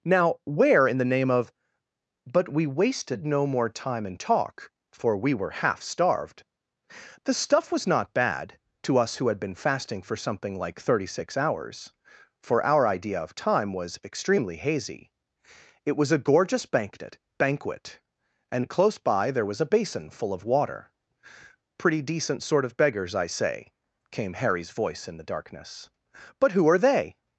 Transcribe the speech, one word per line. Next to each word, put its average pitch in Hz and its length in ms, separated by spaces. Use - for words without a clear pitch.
Now, 170 400
where 160 420
in 120 100
the 127 160
name 131 160
of" 123 220
But 175 220
we 151 160
wasted 190 580
no 143 220
more 123 240
time 113 380
in 95 100
talk, - 540
for 113 240
we 127 200
were 95 260
half 135 220
starved. - 640
The 269 80
stuff - 360
was 320 160
not 139 280
bad; 92 440
to 135 140
us 117 200
who 123 100
had 104 140
been 95 140
fasting 131 460
for 110 140
something 101 420
like 87 220
thirty 107 260
six - 300
hours 123 560
for - 240
our 143 220
idea 95 320
of 80 160
time 120 380
was 87 280
extremely 110 540
hazy 113 560
it 147 140
was 147 160
a 147 120
gorgeous 180 400
banquet - 520
banquet. - 640
And 123 160
close 202 280
by 110 340
there 120 140
was 101 140
a 156 100
basin 143 420
full 101 200
of 95 140
water. 117 460
"Pretty 156 240
decent 151 400
sort 143 220
of 117 140
beggars, 104 360
I 90 140
say," - 460
came 92 280
Harry's 92 320
voice 92 380
in 82 80
the 80 120
darkness. - 600
"But 269 140
who 170 160
are 180 80
they?" 180 400